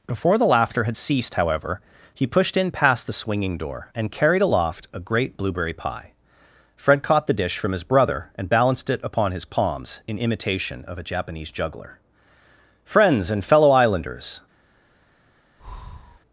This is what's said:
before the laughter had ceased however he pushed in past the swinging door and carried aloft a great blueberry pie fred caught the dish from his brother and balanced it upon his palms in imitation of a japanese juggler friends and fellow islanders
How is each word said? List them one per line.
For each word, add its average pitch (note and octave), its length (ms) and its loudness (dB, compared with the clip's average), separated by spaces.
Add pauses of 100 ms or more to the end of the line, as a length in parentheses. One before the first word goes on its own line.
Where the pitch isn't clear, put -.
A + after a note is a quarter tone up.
before E3+ 300 0
the A#3+ 80 2
laughter A#2 400 2
had A2+ 120 -2
ceased - 400 -2
however D#2+ 460 -2 (320)
he C3 140 -2
pushed F#3 300 0
in F#3 140 0
past C3+ 340 2
the A2 80 -4
swinging G2+ 440 -2
door C#2 380 -10
and A2 160 -4
carried F3 300 2
aloft F#2 520 0
a F#2+ 80 -8
great A2+ 360 -2
blueberry E2+ 360 -2
pie - 400 -10 (640)
fred C#3+ 280 4
caught D3+ 240 2
the C#3+ 60 0
dish F#2 260 -2
from G2 140 -2
his F2+ 100 -4
brother A#2 520 2
and F#2+ 140 -8
balanced B2+ 420 2
it B2 120 -2
upon G#2 300 -2
his F2+ 140 -6
palms D2+ 600 -4
in G#2+ 120 -6
imitation G2+ 680 -4
of F2+ 120 -12
a F2 60 -12
japanese E2 460 -8
juggler D#2 500 -8 (840)
friends C#3 460 4
and G#2 140 -2
fellow D3+ 280 6
islanders F2+ 720 2 (1900)